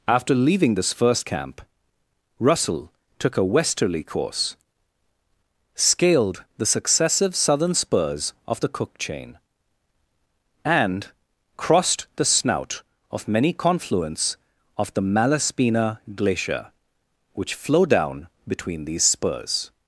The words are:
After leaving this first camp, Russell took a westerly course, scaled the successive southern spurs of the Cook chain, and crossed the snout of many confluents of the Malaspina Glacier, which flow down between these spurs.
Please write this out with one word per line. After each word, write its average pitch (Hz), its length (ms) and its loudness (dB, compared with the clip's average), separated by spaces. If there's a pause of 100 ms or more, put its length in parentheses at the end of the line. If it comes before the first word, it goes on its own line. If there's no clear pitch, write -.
After 123 260 2
leaving 135 420 4
this 92 180 -2
first 120 320 2
camp, 69 360 -8 (760)
Russell 110 520 0 (280)
took - 180 -2
a 101 80 4
westerly 95 580 0
course, - 540 -6 (1160)
scaled 139 680 2 (140)
the 110 80 -2
successive - 680 0
southern 160 380 2
spurs 76 600 -2 (140)
of - 140 -4
the 147 80 0
Cook - 280 -6
chain, 71 400 -10 (1300)
and 110 420 0 (500)
crossed - 580 2
the 151 100 -2
snout - 580 -2 (280)
of - 160 -8
many 117 260 2
confluents 104 840 -2 (400)
of 104 160 -4
the 104 80 -2
Malaspina 113 1000 0 (160)
Glacier, 92 560 -2 (640)
which - 220 -6
flow 165 300 2
down 80 440 2 (180)
between 85 380 -6
these - 180 -4
spurs. - 680 -2 (160)